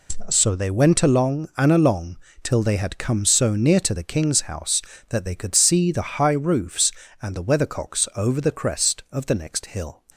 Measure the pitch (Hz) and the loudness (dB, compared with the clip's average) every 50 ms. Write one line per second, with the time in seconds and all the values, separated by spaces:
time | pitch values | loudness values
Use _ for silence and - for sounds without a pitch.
0 | _ - - - - - - - - 113 92 90 98 95 95 110 143 160 170 - | _ -2 -4 -2 -2 0 0 0 0 0 0 -2 -2 -2 2 4 4 4 4 4
1 | - 151 127 127 127 135 139 151 156 - _ - 135 147 165 170 160 135 101 87 | 4 4 4 4 2 0 -2 -4 -6 -8 _ 0 4 4 6 6 6 4 2 2
2 | 82 85 90 - - - _ - - - 127 117 107 110 104 92 101 90 - - | -6 -10 -12 -16 -18 -20 _ -14 -4 0 0 2 2 2 0 0 -2 -4 -6 -6
3 | - - 120 104 101 - - - 127 113 104 104 113 147 180 190 - - 104 90 | -4 -2 -2 0 2 2 2 2 2 2 2 2 4 4 4 4 2 0 -4 -4
4 | 87 - - 156 156 151 139 - - - 82 - - - - - - - - - | -6 -4 -2 -2 0 2 0 -2 -2 -4 -12 -10 -6 -4 -4 -4 -4 -8 -20 -20
5 | - _ - 110 92 95 90 - - 95 - - - - 170 180 175 175 160 127 | -10 _ -6 -4 -4 -4 -8 -8 -8 -2 0 2 2 4 4 2 2 2 0 -2
6 | 98 - - - 147 151 151 143 143 170 175 120 85 85 - - - - - - | -6 -6 -2 0 0 2 2 0 0 0 0 0 -2 -4 -4 -2 -2 -2 -2 -6
7 | - - - _ - 101 95 92 87 104 139 147 135 - - - - - - - | -20 -20 -18 _ -10 -8 -8 -6 0 0 0 0 0 -4 -4 -10 -10 -8 -4 -4
8 | - - - - 101 120 131 147 147 160 - - - 110 80 - - - - - | -4 -4 -4 -2 -2 -2 -2 0 -2 -4 -4 -2 -6 -4 -2 0 -2 -2 -2 -4
9 | - _ - 139 131 - 139 92 80 80 - - - - - 101 85 73 - _ | -10 _ -8 -8 -4 -2 -4 -4 -4 -8 -10 -10 -12 -8 -8 -8 -8 -8 -12 _
10 | _ - _ | _ -20 _